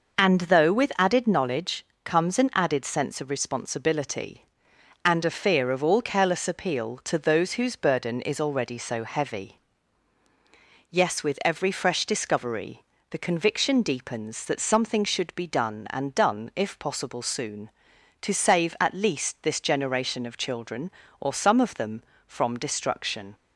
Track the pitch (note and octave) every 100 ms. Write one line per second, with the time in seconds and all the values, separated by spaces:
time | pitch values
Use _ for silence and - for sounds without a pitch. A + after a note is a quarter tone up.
0 | _ - F#3+ F#3 F3 F3+ D#3 G#3 C#4 -
1 | F#3+ B3 A#3 E3+ B2+ C3 F3+ - _ _
2 | - E3+ E3 - C4+ - E3+ C#3+ - D#3
3 | B2+ - C3+ C#3 - C3 - C#3 D#3 D#3
4 | C3+ - G#2 - _ _ _ _ _ _
5 | - E3 D#3+ - G#3 D#3+ B2+ C3 D3+ G#3+
6 | - G3+ F#3+ F3 - E3+ F#3+ C3+ A2+ B2
7 | - E3 D#3 D#3 F#3 - A#3+ - D#3 B2+
8 | A#2 A#2+ - D3 D3+ C#3 A#2+ A#2+ - A#2
9 | A2+ - C#3+ G#2+ G2 - _ _ _ _
10 | _ _ _ _ _ _ _ _ _ E3+
11 | F3+ - D3+ C#3+ E3+ D#3+ F#3+ - F#3 F3
12 | - G#3+ - D3+ B2 A2 - B2+ _ _
13 | _ D#3+ - E3+ G#3+ - - C4 G#3 B2+
14 | - A#2 G#2+ A2+ - - - A3 A3+ A3
15 | G3+ - E3+ - F3 C#3+ A2+ G#2+ G#2 -
16 | C#3 C3+ F#3 G#2 A2+ - G3 - D3 -
17 | C3 B2 - - A2+ G#2 G#2+ _ _ _
18 | _ _ - G3 - F3+ E3+ - F3+ F3+
19 | G#3 C#3+ - - D#3 - - C#3+ C3+ B2+
20 | B2+ C3 A#2+ - - A#2+ A2+ A2+ F3 -
21 | - _ C#3 - G3 A#3+ B3 - A2 A2
22 | _ _ _ - B2 B2 D3 - C3+ -
23 | - A2 G2+ G#2 _